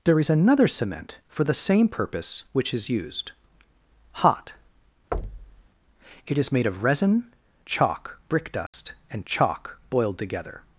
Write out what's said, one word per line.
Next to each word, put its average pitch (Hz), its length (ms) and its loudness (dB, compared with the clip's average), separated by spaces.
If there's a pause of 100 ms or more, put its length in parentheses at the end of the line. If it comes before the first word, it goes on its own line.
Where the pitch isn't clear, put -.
There 160 160 4
is 156 120 2
another 214 360 6
cement - 600 -4
for - 160 -4
the 143 100 0
same 208 340 4
purpose - 640 -4
which 131 200 0
is 117 160 -4
used - 440 -6 (800)
hot. - 400 2 (1700)
It 143 100 -2
is 139 160 0
made 123 140 2
of 95 180 -2
resin, 196 400 2 (400)
chalk, - 640 -2
brick - 260 -4
dust, - 400 -10 (180)
and 101 140 -10
chalk - 540 -2 (120)
boiled 110 280 0
together. 95 440 -10 (160)